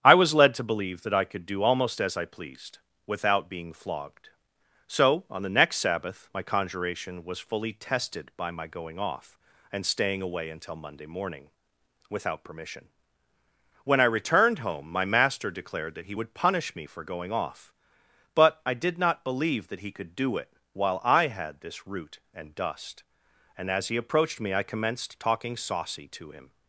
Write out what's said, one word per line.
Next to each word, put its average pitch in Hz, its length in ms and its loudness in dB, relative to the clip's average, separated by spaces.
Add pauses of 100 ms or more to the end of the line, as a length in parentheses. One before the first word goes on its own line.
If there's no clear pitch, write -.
I 147 120 12
was 180 180 4
led 143 220 8
to 131 80 -6
believe 101 400 -4
that 101 100 0
I 98 120 4
could 90 200 -10
do 98 160 -4
almost 123 400 2
as 95 160 -2
I 87 80 -4
pleased, - 540 -16 (260)
without 101 460 0
being 85 240 -10
flogged. 73 560 -10 (580)
So 151 420 4
on 95 120 -6
the 98 80 -4
next 123 260 4
Sabbath 90 560 -2
my 95 120 -6
conjuration 90 800 -2
was 90 160 -6
fully 110 320 -4
tested - 640 -6
by 85 160 -4
my 82 160 -8
going 82 320 -10
off, 87 380 -6 (340)
and 101 120 -4
staying 98 380 0
away 87 280 -4
until 80 260 -10
Monday 76 320 -12
morning, 82 380 -6 (680)
without 90 320 -4
permission. 80 420 -14 (1000)
When 135 140 6
I 120 140 8
returned 190 460 4
home, 80 280 -4
my 90 160 0
master 117 460 4
declared 82 460 -8
that 85 100 -12
he 101 80 -10
would 110 220 -6
punish 180 420 0
me 78 100 -8
for 80 200 -14
going 90 260 -6
off; 92 420 -6 (640)
but 156 300 8
I 127 80 0
did 165 260 -2
not 175 240 2
believe 131 460 -2
that 95 100 -8
he 101 140 -8
could 87 200 -12
do 127 220 0
it 73 160 -6 (220)
while 95 320 0
I 151 220 6
had 80 340 -8
this - 260 -12
root 95 320 -10 (140)
and 76 220 -16
dust; - 500 -8 (520)
and 92 140 -4
as 95 160 0
he 113 80 -2
approached 156 460 0
me, 101 120 -2
I 98 100 0
commenced 113 580 -4
talking 113 340 -2
saucy 80 540 -6
to 76 220 -14
him. 67 200 -18 (180)